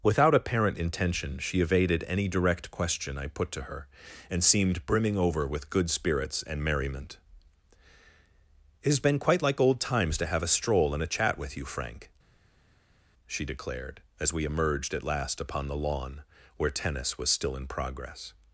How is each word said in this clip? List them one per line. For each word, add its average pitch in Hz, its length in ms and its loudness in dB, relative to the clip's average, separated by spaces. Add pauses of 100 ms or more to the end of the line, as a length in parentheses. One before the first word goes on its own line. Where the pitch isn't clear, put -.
Without 143 300 6
apparent 117 460 2
intention 85 580 -2
she - 240 0
evaded 87 460 4
any 98 200 0
direct 90 440 0
question 71 480 -4
I 69 80 -6
put - 240 -4
to 69 120 -8
her, 69 240 -10 (420)
and 87 140 2
seemed 95 420 4
brimming 110 320 2
over 82 280 2
with 71 240 -6
good 87 220 2
spirits 69 520 -2
and 76 200 -4
merriment. 69 560 -2 (1600)
"It 139 80 2
has 143 100 4
been 143 200 2
quite 165 240 2
like 139 160 0
old 131 200 6
times 92 380 0
to 85 80 0
have 82 160 0
a 85 60 -2
stroll 82 480 4
and 78 80 -2
a - 100 -4
chat - 240 0
with 69 180 -8
you, - 100 -8
Frank," - 440 -10 (1160)
she - 160 -6
declared, 67 600 -8 (180)
as 80 120 0
we 80 120 -2
emerged 73 500 0
at 73 80 -4
last 71 380 -4
upon 69 260 -6
the 71 100 -4
lawn, 71 460 -4 (320)
where 76 160 0
tennis 69 480 -4
was 64 100 -4
still 65 280 -2
in 65 100 -8
progress. 65 680 -8 (180)